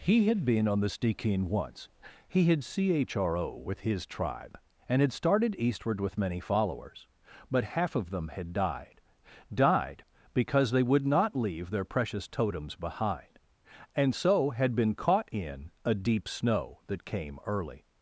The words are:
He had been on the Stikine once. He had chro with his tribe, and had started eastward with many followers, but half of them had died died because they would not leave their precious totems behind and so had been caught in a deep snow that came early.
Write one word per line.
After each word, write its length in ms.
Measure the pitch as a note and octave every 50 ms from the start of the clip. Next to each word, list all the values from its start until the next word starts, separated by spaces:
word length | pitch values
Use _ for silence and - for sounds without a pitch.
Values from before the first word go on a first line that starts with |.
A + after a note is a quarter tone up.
| -
He 260 | E3 G#3+ A#3+ - G#2
had 160 | A#3 G#3 C#3
been 220 | B2 A#2 A2 G#2+
on 120 | G#2+ G2+ G2+
the 100 | G2+ G2+
Stikine 540 | - - - A#2 G#2 - - A2 G2+ F#2 F#2+
once. 440 | E2+ G2+ G#2 D2 B1+ - - - - _ _ - - - - _
He 180 | _ - F#3 F3
had 160 | E3 E3+ D3+
chro 1000 | C3 - - F#3+ F#3+ F#3+ F3 D3+ C3 - - G#2 F#2+ F2 E2 F2 E2+ C#2+ A#1 A#1
with 200 | C2 F#2 F#2+ -
his 260 | - A2 G#2+ F2+ -
tribe, 500 | _ - - F#2 D2 A#1+ A#1 A#1+ - - - _ _ _ _ _ -
and 100 | B2+ C3+
had 140 | C#3+ C#3 -
started 420 | - - E3 G3 G#3+ A3+ A#3 G3 -
eastward 420 | A#2 A#2+ A2+ - - A#2 A2 G2
with 160 | G2 F#2+ -
many 220 | G#2+ G2 F#2 F2 F2+
followers, 680 | - - G2+ G#2+ A2 F#2 C#2+ A#1 A#1 - - - - _ _ _ _ - - - - -
but 260 | B2+ B2+ A2 - -
half 180 | E3 F3+ - -
of 140 | B2 F#2+ E2
them 200 | G2 F2+ D#2+ D#2+
had 220 | - G2 F2 E2+
died 480 | F2 G2 G2 F2 C#2+ - - - - - _ _ _ _ _ - - - - _ G#2+
died 500 | G2 C3+ D3+ F#3 A#2+ C#2 C2+ - - - _ _ _ _ - _
because 380 | B2+ A#2 - - C#3 C3+ A2+
they 100 | A#2+ B2+
would 240 | C3 A#2+ C3+ C#3+ C#3
not 320 | C#3 C#3+ E3 G#3 G#3+ -
leave 360 | C3+ A#2 G#2 E2+ E2 F2 F2
their 140 | G#2 G2+ F#2+
precious 440 | _ - B2+ A#2 - - G2+ - -
totems 480 | - - A#2 G#2 F2+ D#2+ D2+ D2 -
behind 640 | - F2 E2 - - A2 G#2 F#2 - - _ _ - _ _ _ _ _ - - - - _ _
and 180 | D3 C#3 C3+ A#2+
so 360 | - - F3 G3+ F#3 C3+ C#3+
had 260 | A#2+ A2 C3 B2+ A#2
been 180 | A2+ A2+ A2 G#2+
caught 340 | - - - F#3 G#3+ A3 -
in 400 | - G#2+ F2 D2+ C#2 C2+ C#2+ - _ _ _
a 120 | A#2+ A2
deep 320 | G2+ F#2+ A#2 A2+ G#2+ - -
snow 520 | - - - A#2+ A2+ F#2 C2 A#1+ - _ _
that 180 | - G2+ F2+ _
came 360 | - - G2 D#2+ D2 C#2+ - -
early. 400 | - G#2 G2+ E2+ D2 B1+ - _ _ _ _